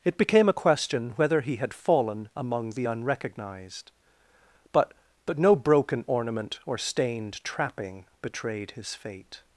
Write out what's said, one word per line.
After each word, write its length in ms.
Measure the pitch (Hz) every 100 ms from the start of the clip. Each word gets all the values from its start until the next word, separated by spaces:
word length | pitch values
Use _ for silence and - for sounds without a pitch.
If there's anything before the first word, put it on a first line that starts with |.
It 140 | 185 -
became 320 | 208 220 208
a 40 |
question 600 | - 175 143 - 131 120 107
whether 260 | 151 160
he 140 | 123 117
had 180 | 120
fallen 560 | - - 156 110 107 107
among 360 | - 123 120 113
the 160 | 113
unrecognized; 1040 | 120 113 123 135 123 113 101 95 95 - - _ _ _ _ _ _ _ _
but 220 | 156 - _ _ _ -
but 140 | 151
no 160 | 185 202
broken 480 | 151 147 143 131 117
ornament 520 | 120 117 113 107 - -
or 120 | 120
stained 640 | - - 127 117 107 -
trapping 600 | - - 147 - 95 95 - _
betrayed 480 | 117 - 120 107 101
his 240 | - 101
fate. 460 | - 110 98 - - _